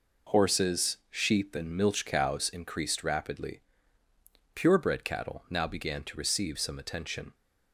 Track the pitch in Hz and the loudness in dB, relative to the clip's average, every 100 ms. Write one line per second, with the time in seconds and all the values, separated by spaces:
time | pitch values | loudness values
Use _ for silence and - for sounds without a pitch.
0 | _ _ - 104 95 - 92 87 - - | _ _ 2 6 6 4 2 2 -2 -4
1 | _ - - 104 98 80 82 87 101 - | _ -4 4 4 2 -6 -4 2 2 2
2 | - 76 69 73 - 87 82 - 73 - | 0 2 2 0 -4 -6 -8 -4 -2 -2
3 | 80 76 - 71 73 - _ _ _ _ | 0 -2 -4 -8 -8 -10 _ _ _ _
4 | _ _ _ _ _ - 160 190 - 71 | _ _ _ _ _ 2 4 6 2 -2
5 | - - - - - 87 80 85 82 71 | -4 -4 -6 -10 -4 -2 -2 -2 -4 -6
6 | 69 - 73 - 92 71 - 71 - 85 | -8 -6 -2 0 -2 -4 -6 -6 -8 -8
7 | 78 - 71 _ _ _ _ | -6 -8 -10 _ _ _ _